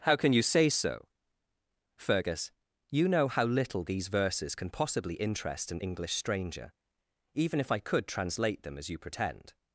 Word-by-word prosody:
'How 155 -2 +6
can 145 -2 +4
you 115 - +7
say 160 +6 +6
so, 145 - +1 0.9
Fergus? - - 0 0.4
You 155 +5 +3
know 165 -7 +4
how 120 - +2
little 120 -6 0
these 95 +1 -4
verses 100 -2 0
can 90 - -7
possibly 90 - -2
interest 105 -4 -3
an 85 - -6
English 90 -2 -4
stranger, 95 -5 -3 0.6
even 160 0 +1
if 135 - -2
I - - +3
could 105 - 0
translate 100 +3 -2
them 70 -1 -10
as 70 +4 -8
you 85 - -6
pretend.' - - -6
105 Hz, 165 wpm, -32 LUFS, 90-140 Hz, 0.9 s, you